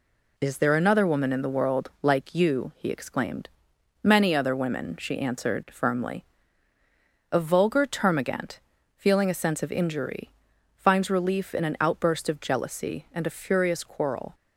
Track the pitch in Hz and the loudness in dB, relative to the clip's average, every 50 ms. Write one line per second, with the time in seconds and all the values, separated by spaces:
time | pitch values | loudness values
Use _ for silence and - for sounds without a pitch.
0 | _ _ _ _ _ _ _ _ 139 139 135 - 156 147 151 160 170 202 214 214 | _ _ _ _ _ _ _ _ -4 -4 0 2 4 4 4 6 6 6 6 6
1 | 202 175 151 143 139 131 131 131 135 135 135 135 131 131 131 135 139 - _ _ | 4 4 2 2 2 0 0 0 -2 -2 0 0 0 2 0 0 -2 -6 _ _
2 | - 143 139 135 - - - 165 180 160 139 127 - 151 _ _ - - - - | 2 4 4 2 0 -4 0 2 2 2 2 0 -4 -6 _ _ -6 -6 -6 -6
3 | - - - 135 117 - - - - - _ _ _ _ _ _ _ _ _ _ | -10 -4 -2 -2 -2 -2 -4 -10 -12 -14 _ _ _ _ _ _ _ _ _ _
4 | - 202 214 208 202 185 160 143 131 135 131 131 131 127 117 - - - 170 - | 4 4 6 6 6 4 2 2 2 0 0 0 -2 -2 -2 -4 -6 -8 -10 -10
5 | - - - - 139 131 123 - - 120 101 120 - - - - - 123 120 123 | -8 -8 -6 -4 -4 -4 -4 -4 -2 -4 -4 -4 -6 -12 -6 -2 -2 0 0 -2
6 | 113 - 69 - _ _ _ _ _ _ _ _ _ _ _ _ _ _ _ _ | -4 -6 -8 -10 _ _ _ _ _ _ _ _ _ _ _ _ _ _ _ _
7 | _ _ _ _ _ _ - 170 165 156 180 180 196 220 - 285 285 262 - - | _ _ _ _ _ _ -2 -2 0 4 4 4 4 4 4 2 0 0 -2 2
8 | - 190 170 143 123 - - - - - - - _ _ _ _ _ _ _ _ | 2 2 2 2 0 -2 -6 -6 -10 -12 -16 -20 _ _ _ _ _ _ _ _
9 | - 196 196 196 202 190 175 - - 165 156 - - 151 - - 175 165 151 151 | 2 4 4 4 2 0 -2 0 -2 -2 -2 -2 -4 -4 -2 -2 0 0 -2 -4
10 | 127 - - - - _ _ _ _ _ _ _ _ _ _ _ - 196 190 190 | -6 -6 -8 -10 -12 _ _ _ _ _ _ _ _ _ _ _ 2 2 2 2
11 | 190 - 190 185 175 185 190 196 190 - - - 165 156 156 - 151 160 - _ | 0 -2 -4 -2 -2 -2 -4 -4 -8 -8 -6 -4 -4 -4 -4 -2 -4 -4 -2 _
12 | - 170 160 - - - 156 147 - - 135 120 - - - - - - 160 156 | -2 -2 -2 -2 -6 -8 -8 -6 -4 -4 -2 -2 -4 -8 -10 -10 -8 -8 -8 -10
13 | - _ - 170 156 160 - - - - 196 185 185 180 170 - - _ - - | -12 _ -10 -6 -6 -6 -8 -10 -4 -2 0 0 2 0 -2 -4 -8 _ -6 -4
14 | 156 139 120 - 50 - - _ _ _ _ | -4 -2 -2 -6 -8 -14 -16 _ _ _ _